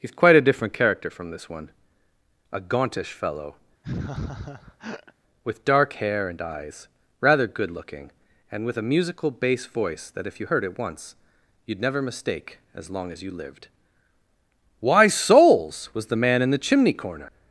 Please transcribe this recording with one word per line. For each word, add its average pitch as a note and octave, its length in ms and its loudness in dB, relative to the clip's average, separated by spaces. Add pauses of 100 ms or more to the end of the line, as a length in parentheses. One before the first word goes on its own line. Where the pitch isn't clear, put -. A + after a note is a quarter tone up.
He's B2 80 -12
quite F3 260 8
a D3+ 60 10
different B2 320 0
character G2+ 380 2
from F2 180 -14
this E2 180 -14
one; D#2 220 -12 (800)
a G2 80 -8
gauntish A2 540 -4
fellow, D2 440 -8 (1900)
with - 220 -8
dark C#3 280 2
hair G#2 340 -4
and E2+ 120 -10
eyes, D2+ 480 -10 (340)
rather C3+ 260 4
good G2 240 -4
looking, D2 400 -14 (400)
and G#2+ 160 -6
with A#2 100 -6
a G#2+ 60 -4
musical E3 480 -2
bass B2+ 340 -2
voice F2+ 460 -6
that, G2 160 -10
if - 120 -14
you G#2 60 -8
heard B2 220 -2
it F2+ 120 -8
once, F#2 380 -10 (500)
you'd G#2 140 -8
never C3+ 240 -2
mistake A#2 560 -8 (160)
as F2 160 -14
long F2+ 220 -8
as F2 100 -14
you F#2+ 80 -10
lived." D#2 380 -14 (1120)
"Why, F3+ 260 6
souls, F#3 840 6
was A2 140 -6
the A2+ 100 -2
man B2 260 2
in C3 80 2
the C#3+ 80 2
chimney C4 340 4
corner!" D#2+ 380 -10 (200)